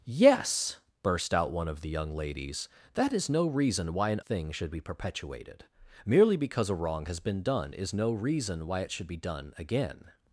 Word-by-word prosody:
"Yes," 245 - +6 0.3
burst - - +1
out 85 0 +3
one 85 -1 -3
of 75 0 -7
the 80 - -7
young 75 -1 -4
ladies, 70 -2 -6 0.2
"that 270 +2 +2
is 205 -9 +1
no 160 +4 +3
reason 130 - +1
why 105 +4 +1
an 105 - -1
thing 85 -9 -4
should - - -5
be - - -7
perpetuated. - - -9 0.4
Merely 210 +1 +8
because 120 - -1
a 100 - +1
wrong 80 -2 -3
has 90 -1 -5
been 95 +2 -3
done 135 +6 -1
is 95 +1 -5
no 110 +3 +1
reason 110 - -2
why 95 0 -2
it - - -7
should - - -5
be 85 - -7
done 80 -4 -7
again." - - -3
95 Hz, 200 wpm, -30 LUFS, 80-135 Hz, 0.4 s, Merely